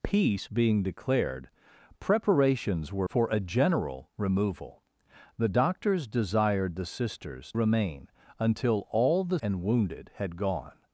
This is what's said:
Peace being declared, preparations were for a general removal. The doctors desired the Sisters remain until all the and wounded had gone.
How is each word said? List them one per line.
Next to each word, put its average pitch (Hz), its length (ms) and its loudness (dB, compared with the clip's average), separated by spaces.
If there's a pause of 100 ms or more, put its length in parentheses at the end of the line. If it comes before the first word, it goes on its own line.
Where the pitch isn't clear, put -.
Peace 156 440 0
being 110 360 2
declared, 87 640 -2 (500)
preparations 135 920 2
were 98 160 -2
for 113 260 2
a 107 100 2
general 92 760 0
removal. 95 680 -2 (560)
The 113 100 2
doctors 151 600 0
desired 104 680 0
the 90 100 -4
Sisters 76 680 -8
remain 107 560 0 (300)
until 113 520 0
all 151 340 2
the 180 180 -2
and 98 200 -2
wounded 92 520 0
had 90 220 -6
gone. 90 420 -4 (160)